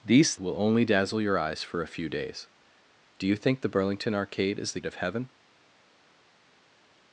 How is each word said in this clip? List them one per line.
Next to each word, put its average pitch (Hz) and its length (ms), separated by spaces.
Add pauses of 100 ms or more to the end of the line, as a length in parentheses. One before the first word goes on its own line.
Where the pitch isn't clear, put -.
These 127 360
will 92 180
only 110 280
dazzle 104 360
your 101 160
eyes 78 240
for - 200
a 78 60
few 82 220
days. 69 380 (720)
Do 95 80
you 101 80
think 131 260
the 110 80
Burlington 98 460
Arcade 101 440
is - 140
the 87 120
of 80 100
Heaven?" 107 340 (1800)